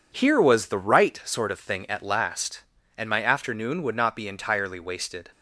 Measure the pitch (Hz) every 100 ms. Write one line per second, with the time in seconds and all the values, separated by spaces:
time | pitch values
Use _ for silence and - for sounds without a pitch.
0 | _ - 262 302 156 113 - 104 98 135
1 | 202 - - - 104 92 - 95 101 104
2 | 98 104 92 - - - _ _ _ -
3 | 110 107 110 135 - 110 113 175 139 110
4 | 117 - 104 98 - 107 98 90 85 90
5 | - 90 85 _